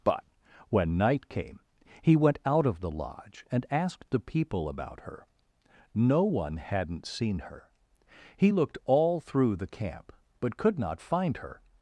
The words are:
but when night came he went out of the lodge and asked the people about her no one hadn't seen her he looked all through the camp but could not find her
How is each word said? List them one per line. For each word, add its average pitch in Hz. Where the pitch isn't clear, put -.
but -
when 87
night 120
came -
he 160
went 147
out 147
of 98
the 87
lodge -
and 123
asked 170
the 127
people 101
about 71
her -
no 127
one 92
hadn't 85
seen 107
her -
he 196
looked 175
all 160
through 131
the 92
camp -
but 123
could 214
not 85
find 175
her -